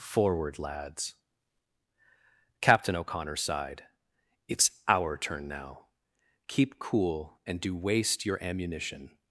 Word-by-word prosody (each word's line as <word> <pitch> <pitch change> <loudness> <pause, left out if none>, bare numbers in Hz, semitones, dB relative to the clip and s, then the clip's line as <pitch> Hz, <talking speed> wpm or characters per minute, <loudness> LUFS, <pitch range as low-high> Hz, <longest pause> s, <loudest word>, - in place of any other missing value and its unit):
"Forward, 85 - +1
lads!" 75 +1 -6 1.5
Captain 100 - +6
O'Connor 80 -3 -5
sighed. - - -3 0.6
"It's - - +5
our - - +4
turn 70 0 -5
now. 70 -2 -11 0.6
Keep 135 -1 +1
cool 80 -5 -1
and 90 -2 -5
do 95 -1 -3
waste 105 +6 +2
your 95 -3 -2
ammunition." 85 -6 -6
85 Hz, 105 wpm, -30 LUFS, 75-95 Hz, 1.5 s, Captain